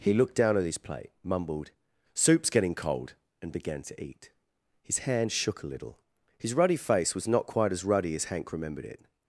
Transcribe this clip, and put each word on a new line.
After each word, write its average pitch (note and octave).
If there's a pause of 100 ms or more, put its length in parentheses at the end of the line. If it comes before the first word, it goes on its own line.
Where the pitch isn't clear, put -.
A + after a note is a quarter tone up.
He G2+
looked B2
down A2
at F#2+
his E2
plate, A#1+ (120)
mumbled, D#2+ (460)
"Soup's -
getting F#2
cold," C2+ (260)
and E2+
began D2+
to -
eat. - (500)
His -
hand A#2
shook -
a -
little; C2+ (380)
his A#2
ruddy E3+
face F#2+
was F#2+
not A#2
quite A2
as F2+
ruddy F#2
as D#2
Hank E2+
remembered D#2
it. - (260)